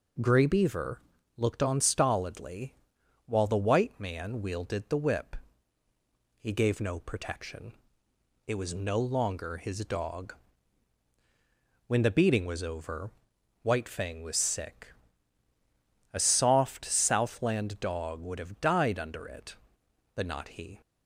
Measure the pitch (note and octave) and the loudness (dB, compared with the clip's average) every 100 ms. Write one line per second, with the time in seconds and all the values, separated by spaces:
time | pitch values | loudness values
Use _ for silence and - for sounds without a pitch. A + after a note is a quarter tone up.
0 | _ - A#2+ B2+ C#3+ F#3+ F3+ F2+ C2 A#2 | _ -2 4 6 6 4 4 0 -6 -8
1 | _ _ _ - A2+ - C3+ C3+ - - | _ _ _ -2 -2 0 0 2 2 4
2 | C3+ G#2 F2+ D#2 C#2 F#2 C3+ _ _ _ | 4 4 0 -8 -12 -10 -10 _ _ _
3 | _ _ - A2+ G#2+ A2 G2+ D3 A#3 - | _ _ 0 2 4 4 4 4 4 -4
4 | F#2+ E2 F#2 A#2+ G2 F2 F2+ G#2 - D3 | -8 -6 -6 -4 -4 -4 -4 -6 -2 -2
5 | D3 F#2+ - - - _ _ _ _ _ | 0 -2 -4 -12 -12 _ _ _ _ _
6 | _ _ _ _ A2 G2+ A2 G2 G2 F2 | _ _ _ _ -4 2 2 2 -4 -4
7 | - G#2+ - - - - A#2 - _ _ | -8 -8 -8 -10 -12 -14 -16 -18 _ _
8 | _ _ _ _ - G#2+ F2+ F2 G2 G#2 | _ _ _ _ -6 -6 -4 -4 0 0
9 | B2 C3 A2 F#2 E2 E2+ - F#2+ G#2+ F#2 | 0 0 0 -2 -8 -8 -6 -6 -4 -4
10 | E2 E2+ F#2+ - _ _ _ _ _ _ | -4 -8 -12 -16 _ _ _ _ _ _
11 | _ _ _ _ _ _ _ _ _ B2 | _ _ _ _ _ _ _ _ _ 2
12 | A2+ G#2 F#3 A#2+ F2 E2+ E2+ D#2+ D#2+ D#2 | 4 6 6 4 0 -4 -4 -6 -8 -8
13 | G2+ _ _ _ _ _ A2+ B2 A#2 - | -10 _ _ _ _ _ 0 0 0 -6
14 | F2+ E2 E2 - - - D#2 - - - | -6 -6 -4 -2 0 -2 -8 -14 -20 -20
15 | _ _ _ _ _ _ _ _ _ _ | _ _ _ _ _ _ _ _ _ _
16 | _ G2+ - - B2+ C3+ C3+ - - - | _ 0 2 4 6 6 4 -6 -4 0
17 | - A2 A#2+ - A#2 A2 G#2 G#2 G2+ F2 | 2 2 0 -2 -2 0 -2 -4 -4 -2
18 | E2 E2 E2+ F2+ E2+ G#2 D#3 F3+ C#3 F#2 | -4 -6 -8 -8 -8 -2 0 2 2 0
19 | D#2+ D#2 - - - - _ _ _ _ | -6 -10 -12 -14 -16 -20 _ _ _ _
20 | _ - F2+ C#2+ - - E2+ F#2+ _ _ | _ -6 -4 -6 -8 -14 -14 -16 _ _